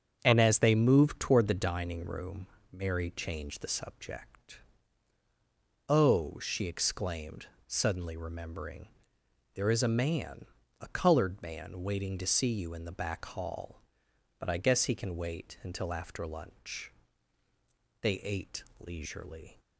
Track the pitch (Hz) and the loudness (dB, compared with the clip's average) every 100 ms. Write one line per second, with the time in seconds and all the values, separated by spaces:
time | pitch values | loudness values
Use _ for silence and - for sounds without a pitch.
0 | _ _ 135 117 113 110 113 110 117 139 | _ _ 6 8 8 8 6 6 8 8
1 | 147 - - 127 107 95 95 87 87 85 | 6 2 4 6 6 0 0 -2 -4 -6
2 | 87 85 87 90 92 _ _ 92 98 90 | -6 -6 -8 -10 -12 _ _ -6 -2 0
3 | 87 - - 80 73 - - - - _ | -2 -4 -6 -6 -8 -10 -6 -6 -8 _
4 | - - - _ _ - - _ _ _ | -12 -12 -14 _ _ -20 -20 _ _ _
5 | _ _ _ _ _ _ _ _ - 151 | _ _ _ _ _ _ _ _ 2 6
6 | 147 95 73 - - - 92 - - - | 6 4 2 -8 -8 -4 -4 -2 -4 -2
7 | 92 82 78 - - _ _ - 117 92 | -4 -4 -8 -14 -18 _ _ -2 0 0
8 | 85 82 82 82 82 82 80 78 85 _ | -6 -8 -8 -8 -8 -8 -10 -12 -18 _
9 | _ _ _ _ _ - 101 113 117 113 | _ _ _ _ _ -2 0 2 2 2
10 | 139 160 76 71 - _ _ _ - - | 0 -2 -4 -12 -18 _ _ _ -12 2
11 | 180 151 92 98 82 80 85 92 95 101 | 6 6 4 -2 -8 -8 -10 -8 -4 -2
12 | 98 95 87 - 127 107 85 85 85 85 | -2 -4 -2 0 0 -2 -4 -8 -10 -6
13 | 85 82 - - 87 - 50 - _ _ | -6 -6 -8 -8 -8 -8 -12 -18 _ _
14 | _ _ _ _ - 87 131 123 - 117 | _ _ _ _ -4 0 2 2 2 -2
15 | 98 85 85 85 - - 92 90 90 82 | -4 -4 -6 -6 -12 -12 -10 -6 -4 -4
16 | 82 - 82 78 80 _ - - - _ | -8 -10 -8 -8 -12 _ -12 -12 -12 _
17 | _ _ _ _ _ _ _ _ _ _ | _ _ _ _ _ _ _ _ _ _
18 | 110 92 - 98 - - - - - 85 | -4 -2 -4 -6 -6 -14 -14 -18 -10 -10
19 | 78 85 80 80 78 - _ | -8 -12 -12 -14 -16 -20 _